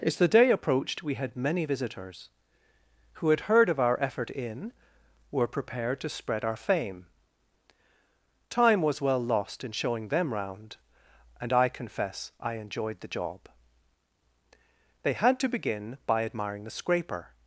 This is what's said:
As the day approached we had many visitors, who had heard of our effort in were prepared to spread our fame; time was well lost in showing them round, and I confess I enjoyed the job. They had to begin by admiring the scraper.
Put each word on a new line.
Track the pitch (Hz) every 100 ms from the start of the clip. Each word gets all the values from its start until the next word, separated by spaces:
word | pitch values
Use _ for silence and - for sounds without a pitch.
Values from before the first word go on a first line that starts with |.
As | -
the | - 175
day | 220 254
approached | 208 - 135 - -
we | 156
had | 120 131
many | 123 131 180
visitors, | 151 131 120 - 92 90 - _ _ _ _ _ _ _ _
who | - 160
had | 151
heard | - 226 226
of | 139
our | 123 123
effort | 135 - 117
in | - 120 110 214 _ _ _ _ _ _
were | 143 120
prepared | - - 123 117 135
to | 151
spread | - - 110
our | 113 110
fame; | - 180 110 90 90 _ _ _ _ _ _ _ _ _ _ _ _ _ _
time | - 233 208
was | 151 135
well | 139 131
lost | 120 110 98 -
in | 123
showing | - 131 117 107
them | 151 165
round, | 107 98 98 110 - _ _ _ _ - -
and | 120
I | 123 127
confess | - 117 - 98 - - _
I | 120
enjoyed | 117 107 - 110 110
the | 104
job. | 110 87 90 - _ _ _ _ _ _ _ _ _ _ _ _ _ _ _
They | 147
had | 123 226 254
to | 262
begin | 220 139 107 107 131 -
by | 113
admiring | 113 113 104 104
the | 107
scraper. | - - 175 170 90 - _